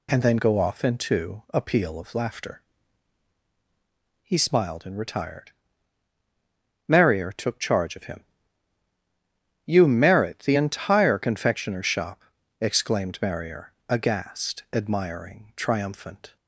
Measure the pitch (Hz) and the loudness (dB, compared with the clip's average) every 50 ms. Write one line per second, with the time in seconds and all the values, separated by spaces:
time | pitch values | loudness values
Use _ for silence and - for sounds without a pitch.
0 | _ - 143 127 120 120 117 113 - 113 107 101 90 92 - - - 127 120 120 | _ 0 0 2 4 2 2 4 2 2 2 2 0 0 -2 -2 -2 -2 -2 -2
1 | - - 117 90 82 90 98 107 _ _ - 120 - - - 113 90 78 80 82 | -2 -2 -2 -2 -2 -6 -10 -14 _ _ -4 -4 -2 0 -2 -2 0 -2 -8 -12
2 | 87 - - 113 117 113 - - - - - - _ _ _ _ _ _ _ _ | -12 -8 -6 -6 -6 -6 -8 -12 -14 -14 -16 -16 _ _ _ _ _ _ _ _
3 | _ _ _ _ _ _ _ _ _ _ _ _ _ _ _ _ _ _ _ _ | _ _ _ _ _ _ _ _ _ _ _ _ _ _ _ _ _ _ _ _
4 | _ _ _ _ _ _ 190 165 - - 147 120 98 87 80 82 - 92 95 104 | _ _ _ _ _ _ 0 0 0 2 2 0 0 -2 -8 -10 -10 -10 -8 -8
5 | 110 - - 101 80 - - - - - _ _ _ _ _ _ _ _ _ _ | -8 -6 -6 -6 -6 -6 -12 -16 -20 -20 _ _ _ _ _ _ _ _ _ _
6 | _ _ _ _ _ _ _ _ _ _ _ _ _ _ _ _ _ - 151 175 | _ _ _ _ _ _ _ _ _ _ _ _ _ _ _ _ _ 4 6 6
7 | 180 147 107 95 87 92 - - - 127 - _ - - 120 95 85 82 - - | 6 6 4 2 -2 -6 -8 -4 -4 -4 -4 _ -2 0 2 0 0 -2 -8 -12
8 | - - - 98 _ _ _ _ _ _ _ _ _ _ _ _ _ _ _ _ | -12 -14 -14 -14 _ _ _ _ _ _ _ _ _ _ _ _ _ _ _ _
9 | _ _ _ _ _ _ _ _ _ _ _ _ _ - 160 180 180 147 123 113 | _ _ _ _ _ _ _ _ _ _ _ _ _ 4 6 8 8 8 6 6
10 | 139 170 190 151 101 87 - _ - - 139 139 151 147 - - - - 196 214 | 6 6 6 6 4 0 -4 _ 0 2 2 2 2 0 -2 -4 2 2 4 4
11 | 202 147 104 98 - 123 110 - - 120 113 - - 110 98 92 98 - - 98 | 6 4 2 2 0 -2 -2 2 0 0 0 0 -4 -6 -6 -4 -4 -2 -2 -2
12 | 87 87 90 _ _ _ _ _ _ _ _ _ 110 107 - - - - 113 101 | -4 -6 -12 _ _ _ _ _ _ _ _ _ -4 0 0 0 0 0 -2 -2
13 | 98 92 90 - - 98 87 82 82 82 85 - - - _ _ _ - 120 117 | -2 -6 -6 -4 -4 -4 -4 -4 -6 -10 -12 -12 -14 -18 _ _ _ -2 -2 0
14 | - 120 110 95 87 - - - - - - - - _ - 117 104 107 107 101 | 0 -2 -2 -2 -6 -10 -10 -8 -8 -8 -8 -12 -14 _ -6 -4 -2 -2 -4 -2
15 | 95 87 85 85 85 87 92 - 107 - _ - - - 117 107 101 98 98 - | -2 -6 -8 -10 -12 -14 -16 -18 -20 -18 _ -6 -2 -2 0 0 -2 -6 -8 -12
16 | - 92 92 - - - _ _ _ | -14 -16 -16 -16 -20 -20 _ _ _